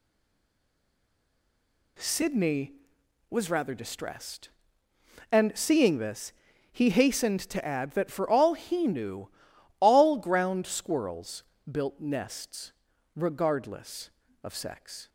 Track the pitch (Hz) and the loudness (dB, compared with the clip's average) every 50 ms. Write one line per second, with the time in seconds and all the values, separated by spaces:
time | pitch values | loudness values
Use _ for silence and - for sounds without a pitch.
0 | _ _ _ _ _ _ _ _ _ _ _ _ _ _ _ _ _ _ _ _ | _ _ _ _ _ _ _ _ _ _ _ _ _ _ _ _ _ _ _ _
1 | _ _ _ _ _ _ _ _ _ _ _ _ _ _ _ _ _ _ _ - | _ _ _ _ _ _ _ _ _ _ _ _ _ _ _ _ _ _ _ -10
2 | - - - - 302 330 294 220 180 160 147 139 139 - - - _ _ _ _ | -6 -4 -2 -2 -2 0 0 2 2 2 0 0 -4 -6 -12 -20 _ _ _ _
3 | _ _ _ _ _ _ - 233 208 165 170 156 143 135 131 110 117 - - - | _ _ _ _ _ _ -4 -4 -2 0 -2 -2 -2 -4 -8 -8 -8 -12 -10 -10
4 | - - - - - - - - - - _ _ _ _ _ _ _ _ _ _ | -10 -10 -10 -12 -14 -14 -16 -16 -20 -20 _ _ _ _ _ _ _ _ _ _
5 | _ _ - - - _ - 220 220 208 - - - - 320 320 277 196 156 120 | _ _ -20 -20 -6 _ 4 4 4 4 -2 -4 0 2 6 6 6 4 4 2
6 | 110 107 101 - - - _ _ _ _ _ _ _ _ _ - 240 240 165 220 | -4 -6 -8 -10 -14 -16 _ _ _ _ _ _ _ _ _ 2 2 4 6 6
7 | 269 277 - - 254 220 196 190 - - - 185 - 151 143 127 131 147 - 202 | 4 4 4 0 0 0 -2 -2 -6 -6 -8 -6 -4 -4 -4 -4 -6 -4 -2 -4
8 | 185 - - - 190 - 214 254 302 339 320 - - - 339 359 339 254 170 123 | -4 -4 -4 -6 0 2 4 4 6 4 2 -2 -4 -4 -2 0 0 0 0 -2
9 | 107 98 95 98 98 - _ _ _ _ _ - _ _ _ _ 190 214 240 277 | -4 -6 -6 -8 -12 -14 _ _ _ _ _ -20 _ _ _ _ 6 8 8 8
10 | 302 311 302 233 - 175 185 180 185 185 190 185 175 - - - - - 170 135 | 8 8 4 0 0 0 2 2 2 0 -2 -4 -6 -6 -10 -10 -4 -2 -2 -2
11 | 107 92 85 85 92 - - - _ _ _ _ _ 151 131 147 139 135 - - | -2 -4 -6 -8 -10 -12 -16 -16 _ _ _ _ _ -8 -4 -4 -4 -4 -6 -6
12 | 160 147 143 127 98 95 - - - _ - - - - _ _ _ _ _ _ | -6 -4 -4 -4 -6 -8 -12 -14 -14 _ -14 -16 -16 -16 _ _ _ _ _ _
13 | _ _ _ 151 165 170 147 131 170 156 151 135 110 107 101 - - - - - | _ _ _ -4 -4 -4 -2 0 0 0 0 0 -4 -8 -12 -12 -14 -14 -14 -14
14 | - - _ _ _ _ _ _ - 101 - - - - - - _ - - - | -16 -16 _ _ _ _ _ _ -14 -10 -10 -8 -10 -10 -12 -12 _ -18 -18 -18
15 | - _ | -16 _